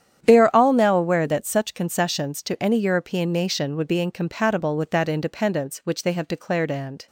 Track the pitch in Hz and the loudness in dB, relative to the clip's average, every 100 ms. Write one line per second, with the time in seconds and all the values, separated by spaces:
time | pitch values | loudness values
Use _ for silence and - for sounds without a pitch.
0 | _ _ - 233 226 226 262 254 208 190 | _ _ 6 6 8 6 4 4 4 2
1 | 170 180 151 151 - 214 220 - 175 - | 2 0 2 -2 0 -2 -2 -6 -4 -2
2 | 175 - 143 143 - 175 202 233 196 180 | -2 -2 -6 -8 -8 -4 0 0 0 -2
3 | - 185 175 170 185 - 143 151 156 175 | -2 -4 0 0 -2 -2 -4 -4 -2 -2
4 | 175 - 175 - 220 214 151 151 156 165 | -2 -4 -6 -2 -2 0 -2 -2 -2 -2
5 | 165 156 165 - 214 170 139 - - 160 | 0 -2 -4 -2 -2 -2 -6 -8 -6 -4
6 | 180 175 160 165 - 175 160 139 135 139 | -4 -4 -6 -10 -4 -2 -2 -4 -8 -14
7 | - | -18